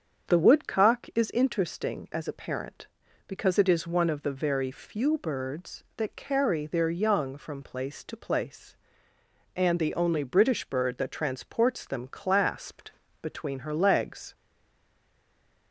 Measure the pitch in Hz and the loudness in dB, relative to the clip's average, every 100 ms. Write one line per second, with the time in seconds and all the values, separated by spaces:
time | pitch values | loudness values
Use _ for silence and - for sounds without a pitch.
0 | _ _ - 175 170 294 - - 208 240 | _ _ 0 4 6 6 2 4 4 4
1 | - - 220 240 254 - 175 - 135 120 | -2 -2 0 0 0 0 -4 -2 -6 -6
2 | - 165 160 - - 131 - _ - _ | -6 -6 -6 -8 -6 -4 -6 _ -20 _
3 | _ _ - 190 190 180 185 170 170 170 | _ _ -12 -2 2 4 4 2 2 0
4 | 170 147 143 135 151 139 135 - - 208 | 0 0 -4 -2 -2 0 -2 -6 -12 -2
5 | 277 311 165 135 131 156 - - _ - | -2 0 -2 -4 -4 -6 -10 -18 _ -6
6 | 220 - - 277 269 160 147 170 165 170 | -6 -6 -2 0 2 0 0 0 0 0
7 | 214 190 135 139 - 143 - 127 135 - | 2 2 0 -6 -10 -10 -8 -6 -6 -8
8 | - 220 - 143 131 - - _ _ _ | -14 -14 -2 0 0 -10 -20 _ _ _
9 | _ _ _ _ _ - 180 170 156 - | _ _ _ _ _ 0 2 2 0 2
10 | 175 160 135 180 226 240 - 131 127 120 | 2 0 2 4 4 2 -2 0 0 0
11 | 131 - 147 135 - - 240 - - 127 | -4 -2 -4 -4 -6 0 0 0 -8 -6
12 | 127 - 190 196 151 73 - - - _ | -6 -8 0 2 2 -2 -16 -18 -20 _
13 | _ _ 156 - 143 135 143 151 196 143 | _ _ -10 -6 -6 -6 -6 0 4 2
14 | - - - _ _ _ _ _ _ _ | 0 -10 -18 _ _ _ _ _ _ _
15 | _ _ _ _ _ _ _ | _ _ _ _ _ _ _